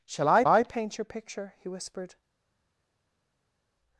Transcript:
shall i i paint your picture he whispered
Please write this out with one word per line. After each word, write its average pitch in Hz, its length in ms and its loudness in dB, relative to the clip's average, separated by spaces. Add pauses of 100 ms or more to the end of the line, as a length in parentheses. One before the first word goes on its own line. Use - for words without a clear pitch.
shall - 240 -2
i 190 180 6
i 196 200 6
paint 220 340 -8
your 214 80 -6
picture 202 540 -14
he 185 100 -12
whispered 185 460 -14 (1800)